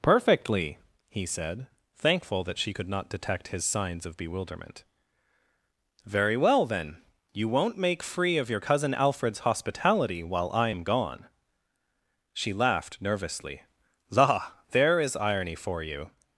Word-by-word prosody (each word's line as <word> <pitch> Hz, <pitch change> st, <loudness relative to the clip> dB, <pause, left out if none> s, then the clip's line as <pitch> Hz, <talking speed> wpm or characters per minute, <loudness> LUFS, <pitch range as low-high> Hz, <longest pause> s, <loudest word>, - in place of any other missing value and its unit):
"Perfectly!" 90 Hz, -9 st, +4 dB, 0.3 s
he 95 Hz, -, -5 dB
said, 85 Hz, +9 st, -5 dB, 0.3 s
thankful 155 Hz, -, +1 dB
that 90 Hz, -, -7 dB
she 105 Hz, -, -1 dB
could 95 Hz, -2 st, -7 dB
not 95 Hz, -1 st, -5 dB
detect -, -, -5 dB
his 85 Hz, -2 st, -4 dB
signs 90 Hz, -5 st, -1 dB
of 85 Hz, -1 st, -11 dB
bewilderment. 90 Hz, +1 st, -9 dB, 1.2 s
"Very 105 Hz, +2 st, +2 dB
well, 260 Hz, -, +6 dB
then. 80 Hz, -2 st, -5 dB, 0.3 s
You 110 Hz, +2 st, -2 dB
won't 140 Hz, -, +1 dB
make 180 Hz, -2 st, 0 dB
free 180 Hz, -2 st, +1 dB
of 135 Hz, -5 st, 0 dB
your 110 Hz, -3 st, -1 dB
cousin 145 Hz, +3 st, +1 dB
Alfred's 125 Hz, -5 st, +1 dB
hospitality 85 Hz, -2 st, +1 dB
while 90 Hz, +1 st, -3 dB
I 115 Hz, 0 st, +2 dB
am 90 Hz, -6 st, -4 dB
gone." -, -, -2 dB, 1.1 s
She -, -, -2 dB
laughed -, -, 0 dB
nervously. 100 Hz, 0 st, -4 dB, 0.5 s
"La! -, -, +4 dB, 0.2 s
There 170 Hz, +3 st, +6 dB
is 140 Hz, -5 st, 0 dB
irony 95 Hz, -5 st, -1 dB
for 85 Hz, -3 st, -6 dB
you." 80 Hz, -, -8 dB
100 Hz, 140 wpm, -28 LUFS, 90-135 Hz, 1.2 s, well